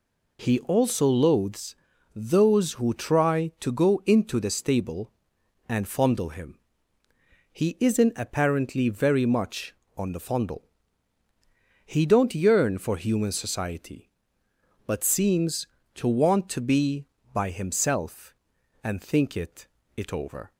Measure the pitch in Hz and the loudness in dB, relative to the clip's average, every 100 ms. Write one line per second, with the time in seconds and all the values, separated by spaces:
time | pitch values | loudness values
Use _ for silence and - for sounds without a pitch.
0 | _ _ _ _ - 123 - 196 247 - | _ _ _ _ 0 0 2 0 0 2
1 | 139 127 156 127 98 107 - - _ _ | 2 4 4 2 0 -8 -16 -18 _ _
2 | _ 107 110 180 214 208 170 - 120 117 | _ -14 0 4 6 4 0 -2 -2 -2
3 | - 160 160 160 160 _ - 135 180 202 | 0 2 2 0 -4 _ -6 0 2 2
4 | - 220 214 120 101 - - 127 90 80 | 4 4 4 -2 -2 -4 0 0 0 -8
5 | 110 _ _ _ _ _ - 113 98 - | -10 _ _ _ _ _ -6 -4 -4 0
6 | 135 107 85 82 76 - _ _ _ _ | 2 2 -4 -8 -16 -18 _ _ _ _
7 | _ _ _ _ _ - 160 - 254 226 | _ _ _ _ _ -4 -4 0 0 4
8 | 233 - 117 143 147 143 127 - 123 104 | 2 2 -6 0 2 2 -2 -2 -2 0
9 | 143 139 123 123 95 - - _ _ - | 2 2 2 0 -2 -8 -14 _ _ -8
10 | 95 87 - 123 98 - _ _ _ _ | -8 -8 -4 -2 -2 -6 _ _ _ _
11 | _ _ _ _ _ _ _ _ _ 151 | _ _ _ _ _ _ _ _ _ -2
12 | 156 220 254 156 190 220 120 92 - 92 | 4 4 4 2 4 4 2 -2 -4 -4
13 | 107 110 104 - - - 90 85 - 80 | -2 -2 -2 -4 -6 -6 -6 -8 -14 -20
14 | _ _ _ _ _ _ _ _ - 110 | _ _ _ _ _ _ _ _ -8 -4
15 | - - 202 180 165 - - _ _ - | -2 0 2 2 0 -4 -10 _ _ -4
16 | 123 117 160 196 196 - 120 139 143 143 | -2 2 4 2 0 -6 0 2 0 -4
17 | 139 _ _ 101 98 90 95 - 147 127 | -12 _ _ -4 -4 -4 -6 -2 -2 -2
18 | 80 - - _ _ _ _ _ 113 98 | -6 -14 -20 _ _ _ _ _ -6 -6
19 | - 151 139 98 85 - - _ _ - | -2 0 0 -4 -10 -14 -20 _ _ -12
20 | 98 85 69 64 53 | -8 -8 -8 -12 -16